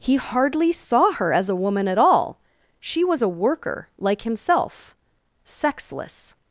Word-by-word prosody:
He 260 Hz, +2 st, +1 dB
hardly 285 Hz, +5 st, 0 dB
saw 345 Hz, -, +3 dB
her 185 Hz, -, -2 dB
as 185 Hz, +2 st, +1 dB
a 200 Hz, -, -1 dB
woman 200 Hz, +1 st, -1 dB
at 190 Hz, +3 st, -1 dB
all. 365 Hz, +6 st, +4 dB, 0.4 s
She 335 Hz, +2 st, -2 dB
was 340 Hz, -6 st, 0 dB
a 220 Hz, -, +2 dB
worker, 305 Hz, -, -3 dB
like 200 Hz, +1 st, -2 dB
himself; 230 Hz, +10 st, -1 dB, 0.5 s
sexless. 295 Hz, -2 st, -1 dB
250 Hz, 150 wpm, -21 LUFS, 200-330 Hz, 0.5 s, all